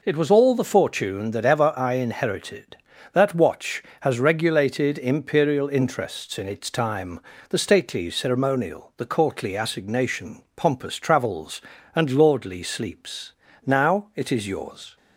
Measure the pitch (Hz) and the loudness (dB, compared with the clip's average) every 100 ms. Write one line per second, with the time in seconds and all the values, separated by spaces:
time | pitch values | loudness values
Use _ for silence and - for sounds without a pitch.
0 | - 151 143 208 254 247 - 202 143 - | -2 -2 4 6 6 2 4 4 4 0
1 | 104 98 110 113 117 151 151 127 127 127 | -4 -2 -4 0 4 4 4 2 -2 0
2 | 120 - 127 92 - 104 _ - _ - | -2 -2 -4 -4 -10 -16 _ -20 _ -20
3 | - 170 202 170 156 - - - - - | -2 2 2 4 2 2 -10 -10 -14 -4
4 | 139 120 139 165 170 160 139 - 143 147 | -2 2 2 2 2 2 0 0 -2 0
5 | 127 147 131 151 147 143 139 139 127 - | -2 -2 0 2 2 0 0 0 0 -4
6 | 80 - - - 98 101 - - 113 104 | -8 -12 -12 -10 -8 -8 -8 -4 -4 -4
7 | 92 85 - - - 185 - 202 135 107 | -8 -12 -18 -20 -6 -4 2 2 2 -6
8 | 85 - 131 127 135 131 92 78 - _ | -6 -4 -2 0 0 -2 -4 -10 -18 _
9 | 120 - 151 - 107 95 110 - 98 120 | -4 0 0 0 -6 -4 -6 -6 -4 -2
10 | 127 - 85 - _ - 170 127 117 - | -2 -4 -10 -18 _ -2 0 0 -8 -8
11 | - 151 120 85 78 - - - - 165 | 2 2 2 -6 -10 -16 -16 -20 -6 -2
12 | 151 131 156 135 95 90 87 - 110 - | 0 6 6 4 -4 -10 -8 -8 -8 -10
13 | - - - _ _ _ - 135 147 196 | -16 -16 -18 _ _ _ 0 2 4 0
14 | 202 - 131 123 101 90 - - - _ | -4 -10 -4 -4 -2 -8 -8 -14 -20 _
15 | _ | _